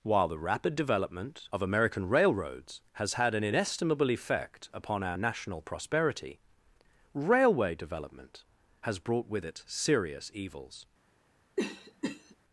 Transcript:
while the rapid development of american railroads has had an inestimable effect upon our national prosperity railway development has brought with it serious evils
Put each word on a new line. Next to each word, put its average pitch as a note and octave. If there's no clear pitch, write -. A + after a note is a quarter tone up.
while G#2
the D#2
rapid G2+
development G#2+
of G2
american G2+
railroads G2
has G#2+
had A#2+
an G#2+
inestimable D3
effect -
upon G#2
our F2+
national G2
prosperity A#2
railway D3+
development D2
has G#2
brought A#2
with G2
it D#2+
serious F2
evils F2+